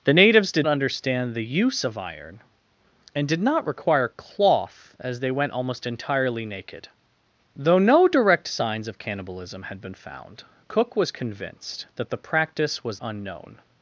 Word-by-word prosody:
The 140 - +4
natives 200 +3 +8
did 155 -1 +1
understand 130 -3 -1
the 115 -1 -5
use 220 - 0
of - - -4
iron, - - -12 0.7
and 145 0 -1
did 160 +3 -1
not 290 +8 +1
require - - 0
cloth 200 -2 0
as 125 -1 -7
they 130 -1 -2
went 140 +2 -2
almost 125 -1 -6
entirely 120 -1 -2
naked. 100 -3 -13 0.7
Though 165 +6 +4
no 290 - +7
direct 200 - +4
signs 110 -4 -3
of 110 -4 -11
cannibalism 95 -3 -10
had 95 0 -11
been 95 -1 -13
found, - - -17 0.3
Cook 235 +3 -1
was - - +1
convinced 115 -5 -10
that - - -7
the - - -4
practice 160 -3 -2
was 110 -4 -7
unknown. 105 -4 -11
135 Hz, 155 wpm, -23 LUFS, 115-175 Hz, 0.7 s, natives